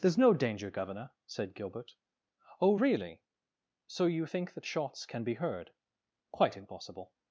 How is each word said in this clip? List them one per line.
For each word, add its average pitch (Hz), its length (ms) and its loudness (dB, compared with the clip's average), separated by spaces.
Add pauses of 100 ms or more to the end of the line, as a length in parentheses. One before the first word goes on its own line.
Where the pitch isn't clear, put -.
"There's 180 160 4
no 240 160 8
danger, 107 380 0
governor," 98 400 -6 (160)
said 95 260 -4
Gilbert. 110 420 -8 (640)
"Oh, 196 160 4
really?... 175 500 0 (640)
So - 200 0
you 165 200 0
think 180 280 -4
that - 120 -10
shots - 420 -4
can 117 180 -6
be 117 100 0
heard?..." 113 380 -4 (580)
"Quite - 260 4
impossible." 95 560 -12 (180)